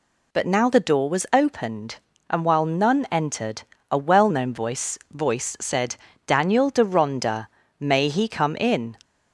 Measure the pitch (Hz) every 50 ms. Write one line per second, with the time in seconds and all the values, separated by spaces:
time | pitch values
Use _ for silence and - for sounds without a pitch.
0 | _ _ _ _ _ _ _ 170 - 175 185 208 233 254 247 247 175 - 151 139
1 | 135 143 170 185 - - - 269 294 294 - - - 113 110 107 107 117 - -
2 | _ _ _ _ _ _ - 170 165 165 160 156 160 160 160 175 208 233 262 285
3 | 262 - 170 165 156 147 - - 113 110 110 - - _ _ _ _ _ 139 143
4 | 139 151 180 202 214 214 170 131 127 127 120 117 113 117 120 - - - - -
5 | - _ - 143 156 135 113 - - - - - - - - 131 123 123 - _
6 | - - _ _ _ - 143 139 156 185 214 247 269 277 - 247 226 196 185 175
7 | 156 143 139 127 120 113 110 110 113 _ _ _ _ _ _ _ 143 143 139 135
8 | 143 147 139 185 226 226 - - 151 143 156 - - 240 240 - 117 113 113 _
9 | _ _ _ _ _ _